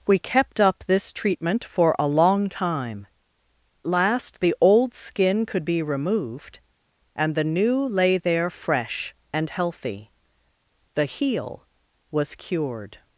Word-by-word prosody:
We 200 -1 +5
kept 260 +3 +1
up 195 -2 +4
this 190 +2 +1
treatment 190 +2 -1
for 170 -4 +2
a 150 - +2
long 185 +7 +4
time; 130 - -4 0.8
last 185 +8 +1
the 175 -2 +2
old 235 +6 +6
skin 195 +3 0
could 190 -5 -4
be 170 0 0
removed, 150 - -4 0.5
and 155 0 -1
the 155 0 0
new 220 - +1
lay 185 -5 +3
there 170 0 0
fresh 145 -9 -3 0.2
and 155 +1 -2
healthy. 115 - -5 0.8
The 150 0 +1
heel 265 - -4 0.4
was 150 -1 -2
cured. 130 - -6
175 Hz, 125 wpm, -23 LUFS, 155-195 Hz, 0.8 s, old